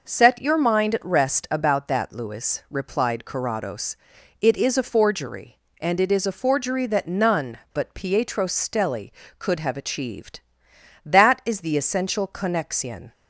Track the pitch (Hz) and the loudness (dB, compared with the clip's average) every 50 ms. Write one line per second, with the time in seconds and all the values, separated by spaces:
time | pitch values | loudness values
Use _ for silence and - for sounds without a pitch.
0 | _ - - - 240 240 254 - - 285 311 320 285 233 220 214 214 214 220 - | _ -10 2 6 6 6 6 4 0 2 2 4 4 4 4 4 2 2 0 -2
1 | - 185 180 151 135 131 - - - - - 151 156 151 139 139 - - 139 123 | -2 2 2 2 4 2 0 -6 -2 -2 -2 0 2 2 2 2 0 0 0 0
2 | 104 - - 117 117 104 104 110 - - - - _ _ - 139 135 - - 147 | 0 -2 -6 -8 -8 -6 -8 -6 -6 -6 -6 -6 _ _ -6 -6 -6 -4 -2 0
3 | 127 120 117 113 - - - 135 127 123 113 110 - 101 92 - - - - _ | 0 0 0 -4 -8 -8 -6 -4 -2 -2 -4 -4 -6 -8 -8 -8 -8 -8 -10 _
4 | _ _ - - - _ _ _ - 226 - - 208 262 240 262 247 - - 226 | _ _ -20 -20 -20 _ _ _ 4 4 4 4 0 2 2 0 -4 0 2 2
5 | 214 208 202 - 143 117 110 98 - 120 _ _ _ _ _ _ - 170 175 170 | 4 4 2 -2 -8 -8 -10 -12 -16 -18 _ _ _ _ _ _ -4 -4 0 0
6 | 185 180 196 196 185 196 185 - - 254 269 285 247 247 262 262 254 226 214 196 | 2 2 2 0 0 -4 -6 -2 0 0 0 0 0 -4 -2 -2 -2 0 -2 -2
7 | - - 180 196 220 226 208 165 135 123 113 - _ _ _ 147 135 _ _ - | -2 -2 0 2 2 2 2 2 -2 -6 -10 -14 _ _ _ -6 -6 _ _ -10
8 | - 185 190 208 240 - - - 190 175 - - - - - 220 196 156 127 110 | -4 -2 0 0 -2 -2 -4 -4 -4 -2 -2 -6 -6 -4 -2 0 0 0 -2 -4
9 | 101 - _ - - - _ _ - - 180 156 156 143 120 139 - - - - | -8 -12 _ -20 -20 -20 _ _ -2 -2 -2 0 -2 -4 -4 -4 -8 -8 -6 -6
10 | 135 120 98 - - - - - _ _ _ _ _ _ _ _ - - - _ | -6 -6 -8 -10 -14 -16 -20 -20 _ _ _ _ _ _ _ _ -20 -20 -20 _
11 | _ 151 165 190 208 240 262 - _ 233 220 196 170 160 151 143 135 - - 185 | _ 4 6 8 8 8 4 2 _ -6 -6 -4 -2 0 0 0 0 0 -2 -2
12 | 185 190 - 214 196 185 - - 202 180 175 170 151 _ - - - 123 110 90 | -2 -2 -2 -4 -4 -6 -6 -6 -4 -2 -2 -4 -4 _ -6 -6 -6 -6 -10 -12
13 | 87 104 _ _ _ | -14 -18 _ _ _